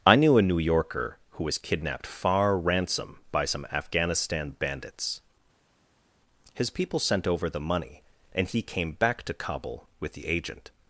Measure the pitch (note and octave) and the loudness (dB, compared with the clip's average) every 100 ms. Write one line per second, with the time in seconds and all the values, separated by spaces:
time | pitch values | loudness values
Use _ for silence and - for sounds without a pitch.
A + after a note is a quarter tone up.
0 | F#2+ A#2 D#3 B2 G2 E2+ D#2+ E2 - - | 8 8 8 6 6 2 4 2 2 -6
1 | - - _ - D#2 - - F2 D2+ C2 | -8 -10 _ -6 -4 -4 -4 -4 -2 -6
2 | - - F#2 F#2+ G2+ F#2+ E2+ F2+ F2+ - | -10 -2 0 4 4 2 2 0 0 -4
3 | G1+ - - D2+ C#2+ D2 C2+ D2 - E2+ | -6 -14 -6 -4 -2 -6 -4 -6 -2 0
4 | E2+ E2 - D#2+ D2 C#2 C#2+ C#2 - - | 0 -2 -2 -4 -6 -6 -6 -6 -12 -10
5 | - - _ _ _ _ _ _ _ _ | -10 -10 _ _ _ _ _ _ _ _
6 | _ _ _ _ - - A#2+ - F3+ D#3+ | _ _ _ _ -20 -6 -6 -4 -4 -2
7 | - G2 F2+ F2 E2 D#2 D2+ F2+ D2 - | 0 0 0 -2 -2 -4 -2 -2 -4 -18
8 | _ _ _ - F#2 A#2+ - F#2+ E2 D2 | _ _ _ -2 0 -2 -4 -4 -4 0
9 | A#2 A#2+ - - - C#2 C#2 - _ _ | 0 0 -8 -8 -6 -6 -8 -12 _ _
10 | D2+ - C#2+ E2+ - - - _ | -10 -8 -4 -4 -4 -14 -18 _